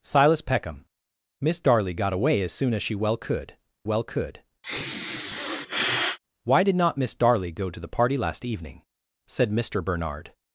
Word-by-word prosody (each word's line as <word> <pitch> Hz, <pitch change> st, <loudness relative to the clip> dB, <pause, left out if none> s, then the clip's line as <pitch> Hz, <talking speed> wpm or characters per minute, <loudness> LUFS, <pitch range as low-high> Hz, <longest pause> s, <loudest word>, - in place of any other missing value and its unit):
Silas 150 Hz, +3 st, +5 dB
Peckham. 80 Hz, -, -3 dB, 0.5 s
Miss 160 Hz, +4 st, +1 dB
Darley 115 Hz, -, +3 dB
got 100 Hz, +3 st, -1 dB
away 115 Hz, +7 st, +2 dB
as 90 Hz, -3 st, -1 dB
soon 130 Hz, +3 st, +1 dB
as 105 Hz, -, -2 dB
she 110 Hz, -, -2 dB
well 110 Hz, +2 st, 0 dB
could -, -, -5 dB, 0.3 s
well -, -, -1 dB
could. -, -, -6 dB, 2.0 s
"Why 185 Hz, -, +5 dB
did 195 Hz, -1 st, +3 dB
not 170 Hz, -5 st, +2 dB
Miss 130 Hz, -3 st, +1 dB
Darley 115 Hz, -8 st, +3 dB
go 95 Hz, +2 st, -5 dB
to 85 Hz, -, -12 dB
the 85 Hz, -, -9 dB
party 120 Hz, +9 st, +1 dB
last 120 Hz, -, -3 dB
evening?" 85 Hz, -, -8 dB, 0.5 s
said 115 Hz, -4 st, +2 dB
Mister 110 Hz, -2 st, 0 dB
Bernard. 85 Hz, -5 st, -5 dB
110 Hz, 160 wpm, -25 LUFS, 90-135 Hz, 2.0 s, Silas